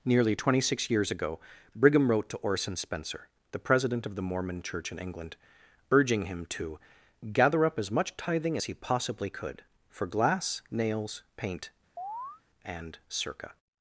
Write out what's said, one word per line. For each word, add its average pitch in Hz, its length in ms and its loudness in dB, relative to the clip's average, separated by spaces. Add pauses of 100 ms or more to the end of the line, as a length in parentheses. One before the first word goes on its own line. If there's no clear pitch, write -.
Nearly 120 320 4
twenty 131 260 4
six - 280 -2
years 104 220 2
ago, 82 280 -4 (360)
Brigham 139 340 8
wrote 110 200 2
to - 80 -8
Orson 98 380 -2
Spencer, - 520 -8 (240)
the - 80 -6
President 127 480 2
of 104 80 -8
the 98 80 -4
Mormon 90 400 -4
Church - 280 -8
in 85 60 -10
England, 90 380 -10 (560)
urging 120 340 6
him 87 220 -8
to" 80 320 -8 (540)
gather 151 320 4
up 160 120 -2
as 101 140 -4
much 156 260 -2
tithing 165 400 -2
as 110 100 -2
he - 80 -6
possibly 117 560 -2
could, - 340 -10 (260)
for - 180 -4
glass, 123 540 0 (100)
nails, 110 520 -4 (120)
paint, - 360 -8 (920)
and 82 420 -10
circa. - 460 -8 (280)